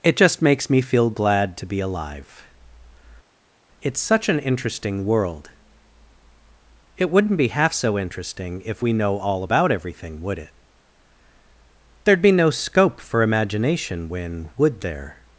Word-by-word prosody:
It 165 - +4
just 185 -4 +5
makes 140 -4 +3
me 130 -2 +5
feel 125 -2 +2
glad 100 -4 0
to - - -9
be 100 +1 -5
alive 80 -7 -8 1.4
it's - - -3
such 220 0 +1
an 150 - +2
interesting 115 -7 -4
world. 90 -9 -1 1.5
It 185 -1 0
wouldn't 200 +3 +3
be 140 -5 +3
half 155 +6 +1
so 115 -10 0
interesting 90 0 -8
if 115 +2 -7
we 120 -1 0
know 100 -3 0
all 100 -1 -3
about 95 - +2
everything, 85 -2 -8
would 95 0 -6
it? 80 +1 -15 1.5
There'd 200 -4 +6
be 205 - +7
no 170 -4 +5
scope 185 +4 +2
for 115 0 0
imagination 110 - -1
when, 85 -2 -9
would 150 +2 +1
there? 75 -6 -9
105 Hz, 145 wpm, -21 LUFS, 90-145 Hz, 1.5 s, be